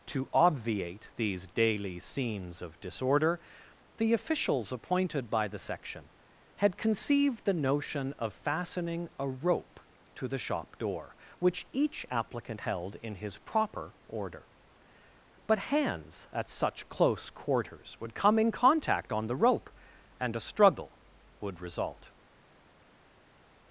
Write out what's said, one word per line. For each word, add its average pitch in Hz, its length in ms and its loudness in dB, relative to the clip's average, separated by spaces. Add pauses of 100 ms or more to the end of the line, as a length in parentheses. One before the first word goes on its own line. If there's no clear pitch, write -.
To 131 260 -4
obviate 113 800 2
these 95 320 -2
daily 101 520 0
scenes 98 640 -6
of 85 180 -10
disorder, 143 600 0 (580)
the 226 160 2
officials 165 580 0
appointed 156 580 -2
by 107 180 2
the 98 100 -6
Section - 520 -8 (460)
had 202 220 2
conceived 269 680 2
the 196 80 4
notion 139 600 0
of 113 200 -4
fastening 170 760 -4 (100)
a 139 100 -2
rope 135 520 0 (360)
to 131 120 -4
the 127 100 -2
shop - 400 -4
door 90 380 -4 (220)
which - 340 0
each - 380 -2
applicant 117 520 -4
held 98 360 -4
in 107 200 -8
his 98 220 -8
proper 104 560 -4 (140)
order; 92 400 -6 (1000)
but 214 120 4
hands 113 760 -2
at 117 180 -4
such - 380 -2
close 123 420 2
quarters - 680 -2
would 113 140 -10
come 220 240 4
in 220 120 4
contact 247 600 2
on 107 140 0
the 120 100 -2
rope 185 340 2 (500)
and 117 160 -2
a 113 60 -4
struggle - 580 4 (400)
would 95 200 -6
result. 87 520 -4 (1600)